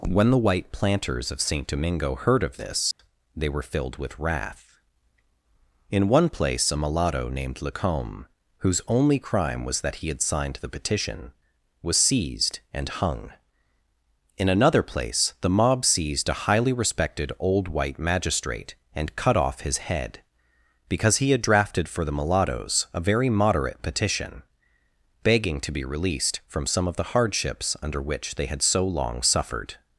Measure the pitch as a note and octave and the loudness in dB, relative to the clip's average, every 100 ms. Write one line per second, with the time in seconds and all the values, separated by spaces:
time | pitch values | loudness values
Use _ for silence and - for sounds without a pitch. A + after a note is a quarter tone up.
0 | - F#2 A2 B2+ A2 F#2 - - G2+ G2+ | 2 4 6 4 4 2 -2 -2 0 2
1 | - B1 - C2 - D2 C2 C#2+ E2 E2+ | 0 -4 -4 -4 -2 -2 -2 -2 0 0
2 | C#2+ C2+ - B2 D#2 - F#2+ - - - | -2 0 2 4 2 -4 -6 -2 -2 -4
3 | _ _ _ D2+ D2+ C#2+ - D#2+ C2 - | _ _ _ -4 -4 -4 -4 -4 -4 -6
4 | C2+ - D#2+ D#2 G1+ - _ _ _ _ | -10 -4 -2 -2 -6 -12 _ _ _ _
5 | _ _ _ _ _ _ _ _ _ G2+ | _ _ _ _ _ _ _ _ _ 2
6 | G2 C3+ E3+ - C#2+ B1 - D2 D2+ D#2+ | 6 6 4 2 0 2 0 0 0 2
7 | F2 C2+ B1 C2 C2 C2+ D2 - F#2+ D2+ | 0 0 -4 -4 -6 -6 -8 -2 -2 0
8 | A1+ G1+ - _ _ _ F#2+ F2+ - A#2 | -4 -10 -16 _ _ _ 0 0 0 4
9 | D3 C#3+ - G#2+ D2+ B1 B1 - C#2+ - | 4 2 2 0 0 -2 -4 -2 -4 -4
10 | D#2+ C#2 - D#2 C#2+ C2 - - - G#2 | -6 -2 -2 0 -2 -6 -10 -8 -4 -2
11 | - G#2 - _ _ _ _ _ E2 - | -2 -8 -14 _ _ _ _ _ 0 2
12 | - C3+ D2 G#1+ - - _ C2+ C#2 - | 2 2 -2 -2 -4 -4 _ -8 -6 -2
13 | F#2 A#1+ G#1+ - _ _ _ _ _ _ | -2 -2 -10 -20 _ _ _ _ _ _
14 | _ _ _ - F#2+ F#2 C#3 C#3 - - | _ _ _ -2 2 6 6 4 2 -6
15 | A#1 - - - F2+ G2 A#2 B2+ - - | -4 -2 -2 0 2 4 4 4 2 2
16 | D2+ C#2 - D2 - G#2+ B2+ B2 G#2+ - | 0 -2 -2 -2 2 2 2 0 0 0
17 | D#2 - C#2+ - F#2 G2 F2+ D2 C#2 C2+ | -2 -2 -6 -2 2 2 0 -2 -2 -2
18 | E2 F2+ D#2+ - - A1+ - - _ - | -2 0 0 -2 -4 -8 -10 -20 _ -6
19 | D2+ - - G2+ C2+ - D2 - - E2+ | -6 0 2 4 2 -2 -4 -4 -2 -4
20 | A#1+ - _ _ _ _ _ _ _ F2+ | -4 -12 _ _ _ _ _ _ _ 2
21 | A2+ - C3+ C3 A2 G#2 G2+ - D#2 - | 2 4 2 2 4 4 4 -2 -2 -2
22 | D2 D2 D2+ F#2 E2+ A#1+ G1+ - - F2+ | -2 -2 2 2 2 -2 -2 -2 -2 -2
23 | E2+ A2 B2+ G#2 G#2+ F2 C2 - - - | 0 2 2 4 4 4 0 -4 -6 -2
24 | G2+ - - - _ _ _ _ _ _ | -2 -2 -6 -12 _ _ _ _ _ _
25 | _ _ G#2+ A2+ G#2 C#2+ - C#2+ C2 D2+ | _ _ 4 4 2 -4 -4 -6 -4 -2
26 | F#2 C#2+ - - _ E2+ D2 - F2+ E2+ | -2 0 -2 -4 _ -4 -2 0 0 -2
27 | E2+ B2 A#2 - C2+ - - - D2+ C#2+ | 0 2 2 0 -4 -4 -6 -4 -4 -4
28 | C#2 C#2+ - - C#2+ D2 - F#2 F#2+ E2 | -4 -4 -6 -4 -4 0 0 2 0 0
29 | B1 A#1+ - - - A#1+ - - _ | -2 -4 -2 -2 -2 -6 -8 -16 _